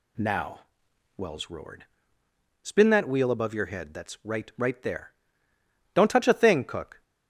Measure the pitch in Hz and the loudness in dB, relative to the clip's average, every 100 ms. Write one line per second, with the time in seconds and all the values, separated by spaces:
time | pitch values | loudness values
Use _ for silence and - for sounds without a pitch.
0 | _ - 104 98 73 - _ _ _ _ | _ -6 -2 -2 -6 -14 _ _ _ _
1 | _ - 90 78 - 80 - - - _ | _ -12 -12 -12 -14 -14 -16 -20 -20 _
2 | _ _ _ _ _ _ - - 220 214 | _ _ _ _ _ _ -2 4 6 4
3 | 143 135 127 117 110 107 90 95 76 82 | 2 0 0 0 -2 -4 -6 -6 -10 -14
4 | 87 - 104 110 - - 120 131 110 80 | -14 -16 -8 -8 -8 -6 -6 -4 -8 -8
5 | - _ _ _ _ _ _ _ _ - | -12 _ _ _ _ _ _ _ _ 2
6 | 214 254 247 220 226 160 117 92 - - | 4 4 2 4 6 4 0 -10 -10 -18
7 | _ _ | _ _